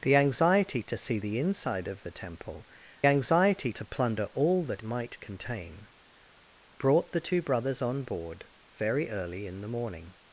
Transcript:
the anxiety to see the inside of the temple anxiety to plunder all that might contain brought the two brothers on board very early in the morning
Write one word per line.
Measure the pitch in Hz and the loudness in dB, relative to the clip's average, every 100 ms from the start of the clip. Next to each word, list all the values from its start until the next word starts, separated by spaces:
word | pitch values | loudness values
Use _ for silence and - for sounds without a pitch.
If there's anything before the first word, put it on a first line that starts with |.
the | - | 6
anxiety | 139 143 123 170 196 190 120 | 6 6 4 4 6 2 -2
to | - 110 | -4 -6
see | - 110 | -2 -2
the | 104 110 | 0 0
inside | 165 196 - 98 92 | -2 -2 -2 -2 -4
of | 98 | -6
the | 85 | -10
temple | - 92 85 - 80 - - - - 143 | -10 -12 -10 -10 -12 -14 -20 -20 2 4
anxiety | 143 131 165 196 196 123 | 4 4 6 6 2 -2
to | - | -4
plunder | - - 123 107 101 | -8 0 0 2 -2
all | 135 156 185 | 2 2 2
that | 147 101 | 0 -4
might | 110 120 117 - | -4 -4 -6 -10
contain | - 95 - 113 85 82 - - - - - - - - - - | -10 -10 -6 -6 -8 -12 -18 -20 -20 -20 -20 -20 -20 -20 -20 -2
brought | 135 156 - | 4 4 2
the | 170 | -4
two | - 180 | 0 -2
brothers | 160 123 131 139 | 0 0 0 -2
on | 120 139 | -2 -2
board | 127 95 82 87 - - - - | -4 -4 -6 -10 -16 -20 -20 -4
very | 107 131 165 | 0 0 -2
early | 104 87 90 101 | -4 -4 -6 -8
in | 95 | -8
the | 104 | -6
morning | 120 117 85 85 - - | -4 -4 -8 -14 -20 -20